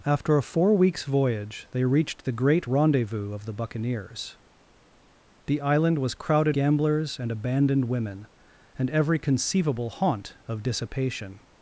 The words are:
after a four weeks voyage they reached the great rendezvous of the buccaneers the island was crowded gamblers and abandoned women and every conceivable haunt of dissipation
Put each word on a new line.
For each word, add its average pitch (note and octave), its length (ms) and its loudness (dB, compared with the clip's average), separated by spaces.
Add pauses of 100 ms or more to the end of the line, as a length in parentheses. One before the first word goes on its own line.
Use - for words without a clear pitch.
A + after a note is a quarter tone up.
after D3 320 2
a C#3+ 80 2
four F#3 300 2
weeks F#3 300 2
voyage B2 680 -2
they B2+ 140 0
reached C#3 400 0
the C3 60 0
great C3+ 360 2
rendezvous A#2+ 680 2
of G2+ 100 -10
the A2 80 -8
buccaneers A2+ 840 -6 (1080)
the C#3+ 140 -2
island D3+ 380 2
was C3 160 -2
crowded D3+ 420 2
gamblers D3+ 680 2
and A#2+ 120 -4
abandoned C3 560 2
women G#2+ 400 -4 (500)
and B2+ 140 -2
every D#3 280 2
conceivable C3+ 680 0
haunt A#2 460 -2 (120)
of A2 160 -6
dissipation A#2 800 -6 (180)